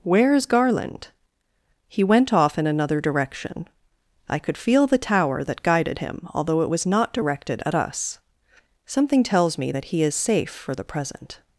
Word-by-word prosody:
"Where 220 +10 +4
is 275 -2 +3
Garland?" 240 0 +1 0.8
"He 200 - -1
went 225 +5 +4
off 150 -4 +4
in 160 - 0
another 150 0 0
direction. 145 -3 -4 0.6
I 145 - -3
could 160 0 -5
feel 275 +4 +3
the 260 -1 +3
tower 190 - 0
that - - -7
guided 165 -1 +1
him 170 - -9
although 160 +1 0
it 160 - -1
was 170 +2 -1
not 215 +7 +1
directed 145 - -3
at - - -2
us. - - -3 0.7
Something 275 -1 +2
tells 175 -7 +1
me 135 - -4
that 135 +5 -6
he 160 - +1
is 150 -1 +1
safe 220 -3 0
for 135 - -8
the - - -9
present." 145 -3 -9
170 Hz, 175 wpm, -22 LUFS, 150-235 Hz, 0.8 s, Where